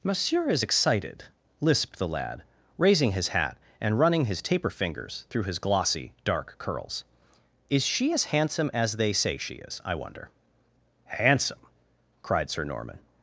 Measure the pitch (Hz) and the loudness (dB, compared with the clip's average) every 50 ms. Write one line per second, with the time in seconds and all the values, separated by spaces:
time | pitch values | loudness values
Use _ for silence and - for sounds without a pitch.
0 | - 185 196 - - - 320 349 339 294 185 - 110 - - - - 160 120 101 | -2 -2 -2 0 0 0 0 2 2 2 2 2 2 0 0 2 2 2 2 2
1 | 76 - - - - - _ _ _ _ _ _ 147 160 139 - - - - - | 0 -4 -12 -14 -20 -20 _ _ _ _ _ _ 2 4 4 4 2 -4 -4 -4
2 | 95 82 80 71 64 57 60 - - _ _ _ _ _ _ - 165 196 202 156 | -2 -2 -2 -4 -4 -6 -8 -10 -14 _ _ _ _ _ _ 4 4 6 6 6
3 | 151 110 92 95 90 - - 92 76 67 - _ _ - _ _ - 107 107 117 | 4 2 2 0 -2 0 0 0 0 0 -4 _ _ -20 _ _ 0 0 2 4
4 | 151 170 170 165 139 107 92 - - - 180 185 - 101 - - 95 87 76 62 | 4 4 4 2 2 0 -2 -4 -2 -2 -2 0 0 -4 -2 -2 -2 -2 -2 -6
5 | 55 - - - - _ - 117 101 95 87 - - 101 101 95 87 - - 78 | -10 -10 -12 -16 -14 _ -4 -2 -2 -2 -4 -4 0 2 2 2 2 0 -2 -4
6 | 64 - - _ _ 104 90 78 71 - - _ - - 80 60 - - - - | -6 -12 -16 _ _ 0 0 0 -2 -6 -14 _ -6 -6 -4 -6 -6 -8 -12 -12
7 | - _ _ _ _ _ _ _ _ _ _ _ _ _ 139 139 - - - - | -12 _ _ _ _ _ _ _ _ _ _ _ _ _ 0 0 0 0 -2 0
8 | 247 302 339 - - - - 151 156 156 - - 156 143 - 117 117 110 104 107 | 0 0 0 0 -2 0 0 0 0 0 0 -2 -2 -2 0 0 0 0 0 0
9 | 110 107 101 - - 95 71 67 - - 62 - - - - - - 95 87 76 | 0 0 2 0 0 0 -2 -4 -6 -10 -10 -12 -12 -14 -14 -10 -6 -4 -4 -4
10 | 62 52 - - - - _ _ _ _ _ _ _ _ _ _ _ _ _ _ | -6 -10 -12 -14 -18 -18 _ _ _ _ _ _ _ _ _ _ _ _ _ _
11 | _ - - - 110 131 143 127 - - - - - - _ _ _ _ _ _ | _ -12 -6 2 4 4 4 4 2 -4 -6 -10 -18 -20 _ _ _ _ _ _
12 | _ _ _ _ - - 98 82 76 - - - 76 73 67 55 60 55 - - | _ _ _ _ -2 0 0 0 0 -2 -4 -6 -4 -4 -6 -6 -8 -10 -14 -16
13 | _ _ _ _ | _ _ _ _